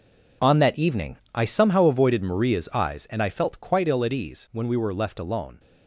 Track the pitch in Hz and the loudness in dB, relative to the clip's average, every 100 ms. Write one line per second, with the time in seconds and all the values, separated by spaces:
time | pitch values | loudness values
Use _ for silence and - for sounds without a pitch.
0 | _ _ _ _ 131 151 135 - 165 117 | _ _ _ _ 2 4 4 2 -2 -2
1 | 71 64 _ - 117 - 214 185 170 127 | -6 -10 _ -4 -2 2 2 4 4 4
2 | 131 120 92 90 123 95 - 123 80 76 | 2 2 -2 0 0 0 -2 -4 -4 -4
3 | - 110 101 - 160 - - 185 170 127 | -8 -4 -4 -2 -4 -4 -2 0 2 0
4 | 117 135 82 64 - 113 120 120 110 92 | 0 -2 -6 -12 -12 -8 -2 -2 -2 -2
5 | 107 - 85 110 67 60 _ _ | -4 -6 -6 -6 -8 -16 _ _